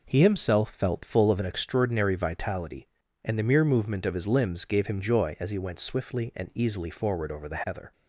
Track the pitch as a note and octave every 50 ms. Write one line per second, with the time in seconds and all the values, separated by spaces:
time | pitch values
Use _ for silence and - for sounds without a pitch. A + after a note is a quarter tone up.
0 | _ - - C3+ D#3+ G#3 G#3 - - - A2 G#2 A2 - - - - F#2 E2+ -
1 | - - - A#2 G#2+ G#2+ G2+ F#2 G2 F2+ - - - - - B2+ B2+ A#2+ A#2 A2
2 | G2+ G2 F#2+ F2+ F#2 E2 E2+ - - G#2+ G2 F#2 E2+ D2+ - C2 - _ _ _
3 | _ _ _ _ - - A2+ G#2+ G#2+ A#2 C3+ D3+ D#3+ D3+ C3+ A#2 G#2 G#2+ G#2+ F#2+
4 | F#2 G2 E2+ F#2 E2+ G2 A#2 C#3 B2 F#2+ E2+ E2+ - - G#2 G2+ G2 - G#2 G2
5 | F#2+ A2 A#2+ A2+ F#2 D#2 D#2 _ F2+ F#2 G#2 G2 F#2 F#2 F2 - - - - C3
6 | - - - A#2+ A#2 A2 _ - F#2 - _ A#2 A#2+ A2+ G2 G2 E2+ E2+ - -
7 | A2+ G#2 F#2+ E2+ D#2 D2+ D2+ D2 D2+ D2+ - - - G2+ F2+ - - - _ _
8 | _